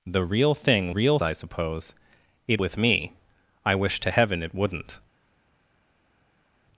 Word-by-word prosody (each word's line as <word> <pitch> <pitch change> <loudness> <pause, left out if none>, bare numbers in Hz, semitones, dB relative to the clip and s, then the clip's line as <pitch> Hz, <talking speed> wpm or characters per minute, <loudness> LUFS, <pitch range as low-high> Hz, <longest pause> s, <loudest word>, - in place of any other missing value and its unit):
"The 90 0 -1
real 130 - +3
thing 100 -11 +2
real, 130 +11 +3
I 80 - +1
suppose. 80 0 -7 0.5
It 110 -4 +2
with 95 0 -3
me. 110 -2 +2 0.5
I 95 - +3
wish 95 0 0
to - - -1
heaven 100 -8 +2
it 80 +4 -9
wouldn't." 95 -5 -5
95 Hz, 135 wpm, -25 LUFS, 90-115 Hz, 0.5 s, real